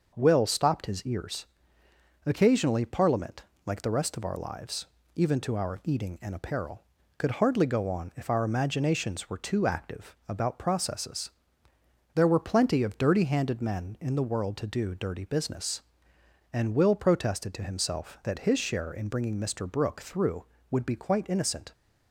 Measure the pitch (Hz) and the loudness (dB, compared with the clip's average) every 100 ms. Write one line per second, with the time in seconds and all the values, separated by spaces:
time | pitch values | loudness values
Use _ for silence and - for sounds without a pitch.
0 | _ - 139 156 107 - 147 156 - 95 | _ 2 6 6 4 2 2 2 -4 -6
1 | 127 110 - - - _ _ _ _ _ | -2 -4 -4 -12 -14 _ _ _ _ _
2 | _ _ - - 208 254 147 117 117 - | _ _ -4 4 6 6 4 2 0 4
3 | 185 117 90 - - _ - 104 113 117 | 4 4 -2 -12 -20 _ -6 -4 -2 -2
4 | 160 - 92 95 - - - - - _ | -2 -4 -6 -6 -8 -10 -10 -10 -10 _
5 | _ - 165 139 - 107 92 95 - 131 | _ -2 2 2 0 -2 -2 -4 -2 -2
6 | 101 87 107 92 - 139 78 - _ _ | -2 -6 -8 -8 -4 -4 -6 -10 _ _
7 | _ _ 143 - 233 247 143 120 95 90 | _ _ -2 2 2 4 2 2 0 -4
8 | 87 - - 117 113 117 139 139 147 160 | -6 -8 -2 0 2 0 0 0 0 0
9 | - 117 - 95 - 208 147 85 - - | -2 -6 -8 -10 -2 0 2 0 -6 -14
10 | - _ - 104 120 - - 185 - - | -14 _ -8 -2 -2 0 -2 0 -2 -6
11 | - - - _ _ _ _ _ _ _ | -8 -8 -10 _ _ _ _ _ _ _
12 | _ - 170 165 - 220 247 139 110 - | _ 2 6 4 4 4 4 2 0 2
13 | 135 196 147 143 131 120 117 95 90 107 | 4 4 4 2 0 -2 -2 -2 -6 -6
14 | 139 139 127 117 98 104 107 123 104 92 | -2 -2 0 0 -2 -4 -4 -2 -2 -2
15 | 98 90 98 147 - - - - _ _ | -4 -6 -2 -2 -2 -8 -8 -8 _ _
16 | _ _ _ _ _ 120 113 110 190 208 | _ _ _ _ _ -2 0 4 4 4
17 | - 175 117 95 95 - 98 92 - 82 | 4 2 0 -4 -8 -8 -6 -4 -4 -4
18 | - - - 95 - 262 - 101 82 - | -8 -8 -6 -2 0 0 0 -4 -4 -6
19 | 104 123 120 104 104 - 92 135 151 - | -4 -2 -2 -2 -4 -6 -4 -2 -2 -2
20 | - 180 156 85 - _ _ 131 123 113 | -10 -2 -2 -2 -12 _ _ -2 -2 -6
21 | - 208 185 185 - - - _ _ _ | 0 -2 0 -2 -2 -4 -12 _ _ _
22 | _ | _